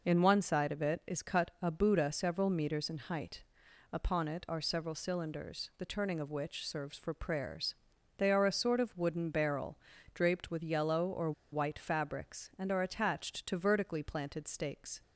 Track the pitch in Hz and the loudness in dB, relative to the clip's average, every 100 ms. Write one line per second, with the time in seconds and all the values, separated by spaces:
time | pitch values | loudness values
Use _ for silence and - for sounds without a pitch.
0 | - 175 180 202 185 151 147 147 151 165 | 4 6 8 6 4 0 0 0 -2 -2
1 | - 170 - 180 165 _ 175 160 208 190 | -4 -8 0 0 0 _ -4 2 4 6
2 | 143 - 180 170 196 175 147 151 - 160 | 4 0 -2 0 0 2 0 -2 -4 -8
3 | - 165 - - - _ - - _ 170 | -6 -6 -6 -12 -18 _ -20 -20 _ -4
4 | - 175 156 170 - 160 - 170 160 160 | 0 2 0 -4 -4 -4 -2 -2 -2 -4
5 | - 180 160 147 160 151 - _ 180 208 | -2 -2 -2 -6 -8 -10 -12 _ -6 -2
6 | 202 165 143 147 147 - - 151 143 - | -2 -2 -2 -4 -4 -6 -6 -6 -8 -6
7 | - 160 - 156 127 78 - - _ _ | -8 -6 -2 -2 -2 -6 -6 -8 _ _
8 | _ - 196 196 196 - 240 240 233 175 | _ 0 4 6 4 2 2 2 0 0
9 | 170 165 165 156 151 139 135 - - - | 0 2 0 2 2 0 -4 -8 -20 -20
10 | - - 175 180 - 165 160 160 156 160 | -20 2 4 4 -2 -6 0 2 4 2
11 | 180 - 160 151 _ 147 147 - - 160 | 0 0 -2 -2 _ -2 0 -2 -2 0
12 | 147 139 143 - - - 190 190 185 - | 0 -4 -8 -14 -16 -8 -2 0 0 0
13 | 208 147 - - - 180 196 208 196 160 | 0 0 -6 -8 -4 0 2 2 2 -4
14 | 147 156 143 156 151 - 147 - - - | -4 -6 -6 -8 -10 -6 -6 -8 -14 -14
15 | _ | _